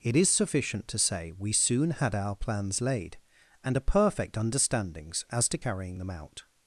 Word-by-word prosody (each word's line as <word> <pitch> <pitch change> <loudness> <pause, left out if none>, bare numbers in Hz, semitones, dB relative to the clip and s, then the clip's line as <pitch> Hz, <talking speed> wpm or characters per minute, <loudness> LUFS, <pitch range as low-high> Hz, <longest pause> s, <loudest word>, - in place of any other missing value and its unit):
It 120 +1 -2
is 180 +4 +7
sufficient 145 - +1
to - - -7
say 95 -5 +2
we 100 +5 -7
soon 120 +9 +4
had 135 -7 -2
our 100 0 -4
plans 100 0 -3
laid 130 -2 -3 0.5
and 130 0 -1
a - - -1
perfect 200 -1 +1
understandings 110 - -1
as 120 -1 +3
to - - -3
carrying 95 -1 -7
them 95 +1 -9
out. 75 -5 -13
110 Hz, 180 wpm, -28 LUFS, 95-130 Hz, 0.5 s, is